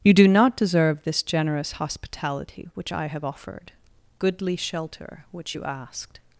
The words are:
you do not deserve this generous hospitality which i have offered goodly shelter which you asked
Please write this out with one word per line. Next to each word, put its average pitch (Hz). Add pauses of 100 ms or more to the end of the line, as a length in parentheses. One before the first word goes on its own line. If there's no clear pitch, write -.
you 202
do 196
not 214
deserve 160
this -
generous 151
hospitality -
which -
i 160
have 147
offered - (460)
goodly 185
shelter -
which 170
you 143
asked 135 (200)